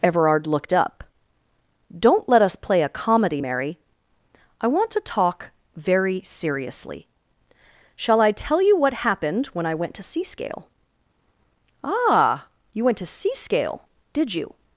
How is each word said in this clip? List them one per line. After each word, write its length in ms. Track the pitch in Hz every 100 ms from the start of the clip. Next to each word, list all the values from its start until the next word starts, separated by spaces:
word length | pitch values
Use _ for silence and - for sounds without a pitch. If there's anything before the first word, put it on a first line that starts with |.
Everard 440 | 185 170 160 156 151
looked 260 | 147 -
up. 300 | 180 - _ - _ _ _ _ _ _ _ _ 170
"Don't 320 | 226 403 -
let 120 | 240
us 140 | 196
play 260 | - - 185
a 80 | 143
comedy, 520 | - - 226 196 147
Mary. 420 | 131 127 143 175 _ _ _ _ _ _ _ _
I 80 | 226
want 240 | 311 440
to 80 | 415
talk 520 | - - 180 - - _ _ -
very 460 | 156 185 190 185
seriously. 840 | - - 165 139 123 - - 73 _ _ _ _ _ _ _ _ _ -
Shall 240 | - 226
I 100 | 214
tell 300 | 214 - 320
you 160 | 392 392
what 160 | 277
happened 540 | 262 233 196 151 196 277
when 180 | 175 165
I 80 |
went 200 | 160 170 -
to 80 |
Seascale?" 640 | 185 320 370 - - - - _ _ _ _ _ _ _ _ _ _ _
"Ah, 640 | - 440 466 185 123 139 - _ _
you 100 | 208
went 140 | 247 -
to 80 | 180
Seascale, 840 | - 381 539 - 170 95 - _ _ _
did 200 | 285 277
you?" 200 | 170 - - _